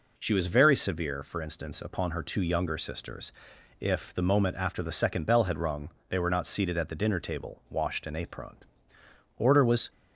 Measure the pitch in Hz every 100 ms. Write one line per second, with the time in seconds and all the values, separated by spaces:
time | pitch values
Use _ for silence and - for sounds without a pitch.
0 | _ _ - 101 87 110 151 135 - 85
1 | 76 69 - 85 78 - 76 76 - -
2 | 90 82 76 104 87 85 90 78 - 69
3 | - 57 - - - - - _ 98 90
4 | - - 92 101 95 - 90 - 80 -
5 | 107 92 78 117 90 80 82 73 73 -
6 | _ 95 87 90 82 - 90 85 80 80
7 | 107 92 - 73 62 - _ 80 76 -
8 | 78 78 85 - 57 - - _ _ -
9 | - - _ _ 117 143 123 117 - _
10 | _